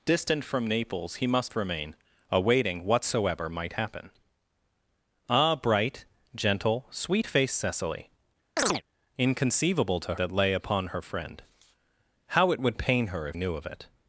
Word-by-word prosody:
Distant 160 Hz, -2 st, +2 dB
from 130 Hz, -2 st, -2 dB
Naples 110 Hz, -7 st, -2 dB
he 130 Hz, -, -1 dB
must 125 Hz, 0 st, 0 dB
remain, 85 Hz, -8 st, -3 dB, 0.4 s
awaiting 95 Hz, -3 st, +3 dB
whatsoever 100 Hz, -7 st, +1 dB
might 85 Hz, +1 st, -6 dB
happen. -, -, -5 dB, 1.2 s
Ah, 160 Hz, +2 st, +5 dB
bright, 115 Hz, -1 st, +1 dB, 0.3 s
gentle, 110 Hz, +2 st, 0 dB
sweet 205 Hz, +6 st, -1 dB
faced 135 Hz, -3 st, +2 dB
Cecily! -, -, -4 dB, 1.1 s
Inconceivable 130 Hz, -, +2 dB
to -, -, -4 dB
that 90 Hz, -1 st, -2 dB
lay 95 Hz, 0 st, +3 dB
upon 95 Hz, 0 st, -1 dB
her -, -, -5 dB
friend. -, -, -8 dB, 0.9 s
How 180 Hz, +1 st, +5 dB
it -, -, -1 dB
would 120 Hz, -3 st, 0 dB
pain 125 Hz, -3 st, +2 dB
her 80 Hz, -5 st, -6 dB
if 85 Hz, -, -9 dB
knew 90 Hz, -1 st, -3 dB
of -, -, -11 dB
it! -, -, -12 dB
110 Hz, 135 wpm, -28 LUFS, 90-130 Hz, 1.2 s, Ah